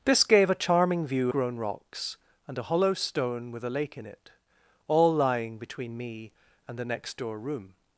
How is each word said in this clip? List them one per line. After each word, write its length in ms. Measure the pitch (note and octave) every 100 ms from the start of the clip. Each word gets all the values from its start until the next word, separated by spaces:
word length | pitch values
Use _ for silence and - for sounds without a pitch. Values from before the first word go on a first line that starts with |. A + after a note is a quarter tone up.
This 200 | - C4+
gave 260 | - G#3+ F#3
a 60 |
charming 500 | F#3 - F3 F3+ F3
view 260 | D3+ C3 B2
grown 300 | C#3 B2 A#2+
rocks, 600 | G#2+ - _ - - - _ _ -
and 100 | B2
a 60 |
hollow 300 | A2+ E3+ F#3+
stone 580 | F#3 - D#3 B2 A#2+ A#2+
with 120 | A#2
a 60 | A#2+
lake 260 | C3 D3 -
in 100 | G#2+
it, 260 | F#2+ - _ _ _ _ _ -
all 260 | D#3 E3
lying 440 | D#3 C3+ B2 A2+ A2
between 380 | A#2 - A#2+ A#2
me 360 | A#2+ A2 A2 _ _ _ -
and 80 | A#2
the 80 |
next 340 | A#2+ A2+ - -
door 200 | A#2+ G#2+
room. 360 | B2 C#3+ F#2+ F#2 _